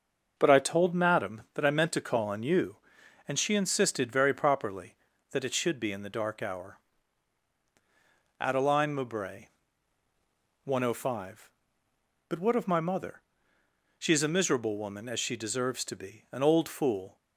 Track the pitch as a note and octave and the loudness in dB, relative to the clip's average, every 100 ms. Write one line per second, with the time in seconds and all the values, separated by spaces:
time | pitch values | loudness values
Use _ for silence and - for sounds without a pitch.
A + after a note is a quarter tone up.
0 | _ _ _ _ D3 C#3 C#3 E3 F3+ F3 | _ _ _ _ 8 8 6 2 2 4
1 | F3 F3 G2 A2 - - D3 D3 D#3+ D3+ | 4 2 0 -10 -10 0 2 2 0 -2
2 | - B2 G#2 G2+ A#2+ F3+ F2+ - _ _ | -2 -2 0 -4 0 0 0 -8 _ _
3 | - _ - C#3+ - G#3 F#3 - F#3+ - | -20 _ -6 -4 0 0 0 2 0 0
4 | A#2+ C3 C#3 C3 D3+ C#3 A2 F#2+ F2+ _ | 0 2 2 4 2 2 -2 -8 -14 _
5 | _ _ _ C3+ B2 - F3 C#3 A2 G2 | _ _ _ -6 -4 -2 -2 -2 -4 -6
6 | G2+ A2+ G#2+ - G#2+ F#2 F#2+ - _ _ | -8 -6 -6 -4 -8 -8 -12 -20 _ _
7 | _ _ _ _ _ _ _ _ _ _ | _ _ _ _ _ _ _ _ _ _
8 | _ _ _ _ C3 C3 C#3 D3 D3+ C#3+ | _ _ _ _ -2 0 2 2 2 -2
9 | B2 A2 F#2 G2 - _ _ _ _ _ | -6 -6 -8 -12 -20 _ _ _ _ _
10 | _ _ _ _ _ _ - C3 B2 A2+ | _ _ _ _ _ _ -2 0 0 0
11 | C3+ A#2 F#2+ G#2 - _ _ _ _ _ | -4 -4 -8 -16 -20 _ _ _ _ _
12 | _ _ _ E3 G3+ A#3+ - E3+ E3 F#3 | _ _ _ -2 0 0 0 0 0 -4
13 | F2+ - _ _ _ _ _ _ _ _ | -6 -14 _ _ _ _ _ _ _ _
14 | - D3+ D3+ F3+ F#3 C3+ A2 G#2 G#2 G2+ | 2 2 2 0 2 0 0 -4 -6 -8
15 | A#2+ A2+ - A#2 G#2+ B2+ B2+ B2 - G2+ | -8 -6 -4 -6 -4 -2 -2 -4 -8 -10
16 | G2 G#2+ _ B2 C#3+ E3 D#3 - C#3+ G2 | -12 -16 _ 0 4 4 0 -2 0 0
17 | G2 _ _ | -6 _ _